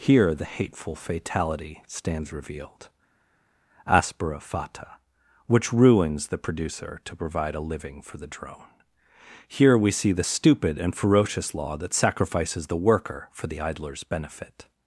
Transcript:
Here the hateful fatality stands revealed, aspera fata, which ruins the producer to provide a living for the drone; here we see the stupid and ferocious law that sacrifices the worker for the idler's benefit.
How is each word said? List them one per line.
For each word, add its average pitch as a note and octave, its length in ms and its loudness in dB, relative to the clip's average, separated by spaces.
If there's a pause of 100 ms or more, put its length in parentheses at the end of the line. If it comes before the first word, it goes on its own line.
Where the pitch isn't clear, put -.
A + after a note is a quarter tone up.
Here A2+ 320 6
the C#2+ 120 -6
hateful - 500 -8
fatality D#2+ 880 -6
stands D#2 480 -8
revealed, D2 560 -14 (960)
aspera D#2+ 540 0
fata, - 580 -10 (480)
which A#2 260 2
ruins G#2 540 6
the E2+ 120 -6
producer D#2+ 680 -8
to - 120 -14
provide D#2 380 -6
a D2+ 60 -6
living D#2 420 -8
for - 160 -18
the D2 80 -14
drone; C#2+ 400 -16 (840)
here C3+ 300 6
we G#2 140 4
see G2 200 2
the F2 120 0
stupid F2 560 2
and F2 180 -2
ferocious G2+ 580 2
law D2+ 220 -6
that E2 180 -8
sacrifices E2+ 760 -2
the E2+ 100 -4
worker F2+ 560 0
for - 140 -8
the D#2+ 120 -8
idler's D2+ 460 -8
benefit. - 600 -10 (200)